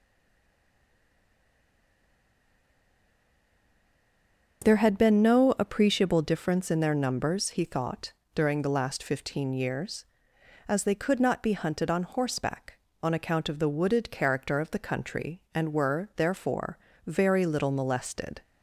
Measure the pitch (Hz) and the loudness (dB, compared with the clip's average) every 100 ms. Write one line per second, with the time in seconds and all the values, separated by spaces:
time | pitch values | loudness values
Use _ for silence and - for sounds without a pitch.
0 | _ _ _ _ _ _ _ _ _ _ | _ _ _ _ _ _ _ _ _ _
1 | _ _ _ _ _ _ _ _ _ _ | _ _ _ _ _ _ _ _ _ _
2 | _ _ _ _ _ _ _ _ _ _ | _ _ _ _ _ _ _ _ _ _
3 | _ _ _ _ _ _ _ _ _ _ | _ _ _ _ _ _ _ _ _ _
4 | _ _ _ _ _ _ 214 214 220 196 | _ _ _ _ _ _ 4 6 4 6
5 | 220 208 220 247 262 - 202 - 208 - | 6 6 6 6 4 2 -4 2 2 4
6 | 190 170 151 160 - 180 - 160 156 147 | 2 2 2 -2 0 -2 0 0 2 0
7 | 135 127 147 190 - - 170 135 123 - | 0 0 -2 -2 -4 -4 -4 -4 -6 -8
8 | - _ _ - 151 147 143 139 131 - | -14 _ _ -2 0 0 -2 -2 -2 -6
9 | - 139 - 147 135 131 127 131 185 - | -6 -6 -6 -6 -4 -2 -4 -4 -8 -12
10 | - _ _ _ - - - 208 - 202 | -18 _ _ _ -20 -20 -4 -2 0 -2
11 | - 269 254 - 220 202 160 156 165 175 | 0 2 2 0 -2 -2 -4 -2 -2 -2
12 | 175 - 254 - - - - _ _ _ | -2 -4 -4 -4 -6 -8 -18 _ _ _
13 | 165 165 - 165 156 151 156 147 185 233 | -4 -2 -2 -2 -2 -2 -2 0 0 0
14 | 226 - 139 131 - 143 156 208 - - | -2 -2 0 0 -2 -4 -2 -8 -6 -6
15 | 131 - - 175 _ 160 160 151 135 147 | -6 -8 -8 -12 _ -4 -2 0 0 0
16 | 208 - 160 196 - - - - _ _ | -4 -2 -2 0 -4 -4 -6 -12 _ _
17 | - 160 190 190 175 151 139 139 131 127 | -6 0 2 4 2 0 0 0 -2 -2
18 | - - - - _ _ | -4 -10 -10 -14 _ _